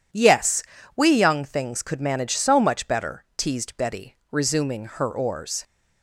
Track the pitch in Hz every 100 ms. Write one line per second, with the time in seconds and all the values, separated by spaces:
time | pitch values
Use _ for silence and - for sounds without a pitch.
0 | _ 208 226 139 - - - - - -
1 | 311 269 175 151 139 147 127 120 - 135
2 | 143 135 123 - - 277 190 120 - 117
3 | 76 - _ - 151 127 - - 123 104
4 | - _ _ 147 135 151 139 113 110 -
5 | 127 - 127 78 - - - _ _ _